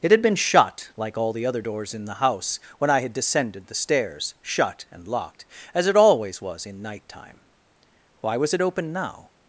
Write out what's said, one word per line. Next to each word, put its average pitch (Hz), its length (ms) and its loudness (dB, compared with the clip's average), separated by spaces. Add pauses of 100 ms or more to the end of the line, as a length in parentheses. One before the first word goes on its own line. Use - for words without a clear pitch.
It 170 100 4
had 226 100 8
been 220 140 2
shut, - 600 2
like 110 200 -6
all 113 140 0
the 113 140 -6
other 120 160 -2
doors 107 340 -8
in 107 120 -10
the 101 100 -10
house, 123 440 -2 (180)
when 143 120 0
I 135 120 4
had 123 100 -6
descended 110 560 -4
the - 60 -18
stairs 104 680 -2
shut - 480 -2
and 87 180 -18
locked, 110 380 -6 (280)
as 180 140 2
it 196 100 0
always 131 440 6
was 90 240 -8
in 98 160 -14
night 107 260 -12
time. - 340 -20 (800)
Why 113 160 -2
was 147 160 0
it 180 80 0
open 175 320 -2
now? 175 380 -10 (160)